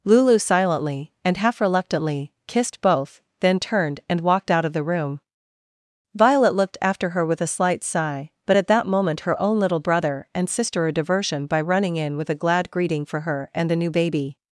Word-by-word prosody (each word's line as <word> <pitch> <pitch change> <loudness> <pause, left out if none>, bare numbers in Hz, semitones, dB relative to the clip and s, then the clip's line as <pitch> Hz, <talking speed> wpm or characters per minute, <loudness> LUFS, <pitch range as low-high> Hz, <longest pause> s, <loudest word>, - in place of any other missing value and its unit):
Lulu 235 +2 +6
silently 155 -7 0
and 180 0 +1
half 230 +3 0
reluctantly 160 -7 -1
kissed 240 0 -2
both, 160 -7 +1 0.2
then 185 0 +3
turned 180 -9 -1
and 175 -1 0
walked 180 +3 +1
out 165 -2 +3
of 160 - -3
the 155 - -2
room. 150 -3 -3 1.0
Violet 235 +2 +6
looked 195 0 -1
after 190 -1 0
her 175 -1 -1
with 165 +1 -2
a 170 - 0
slight 180 +1 0
sigh, 155 -3 -3
but 195 - +4
at 195 -3 +3
that 220 +1 +3
moment 190 -5 0
her 170 - -1
own 210 +2 +1
little 180 -4 +1
brother 155 -4 -1
and 180 0 -2
sister 190 -9 -1
a 155 - -2
diversion 160 -2 -1
by 155 +2 0
running 180 +1 0
in 145 -2 -3
with 155 +1 -6
a 160 - 0
glad 170 +3 0
greeting 165 -5 -2
for 155 0 -6
her 145 -4 -5
and 165 0 -1
the 170 - +2
new 170 0 -1
baby. 155 -5 -2
170 Hz, 200 wpm, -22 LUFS, 155-190 Hz, 1.0 s, Lulu